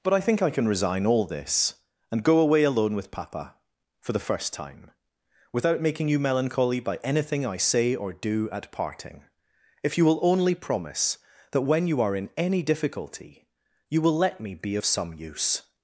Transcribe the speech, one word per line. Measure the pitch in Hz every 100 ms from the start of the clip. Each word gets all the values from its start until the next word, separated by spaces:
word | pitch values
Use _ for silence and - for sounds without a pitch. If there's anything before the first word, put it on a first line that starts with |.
But | 190
I | 196
think | 208 214
I | 170
can | 143 113
resign | 98 92 95
all | 101 117
this, | 90 76 - - - - _ _ _
and | 113
go | 110 160
away | 156 151
alone | 147 120 107
with | 104 -
papa, | - 87 80 71 _ _ _ _ _
for | -
the | 104
first | - 95 -
time, | - 71 - - _ _ _ _ _ _
without | 120 165 170
making | 160 151 151
you | 147
melancholy | 139 131 131 131 123 123
by | 113 90
anything | 127 147 151 143
I | 127 92
say | - 120 120
or | 123 98
do | 85 107 110 107
at | 101 -
parting, | - 82 - - - - _ _ _ _ _
if | 147 170
you |
will | 160 160
only | 180 185 180
promise | 175 - 110 78 - - - _ - _
that | 139 135
when | 156
you | 175 143
are | 107
in | 98 98
any | - 180 190
difficulty | 147 156 147 101 76 - - - _ _ _ _ _
you | 156
will | 160 160
let | 185 -
me | 107
be | 87 104
of | 101
some | - - 87
use. | 80 80 76 - - _ _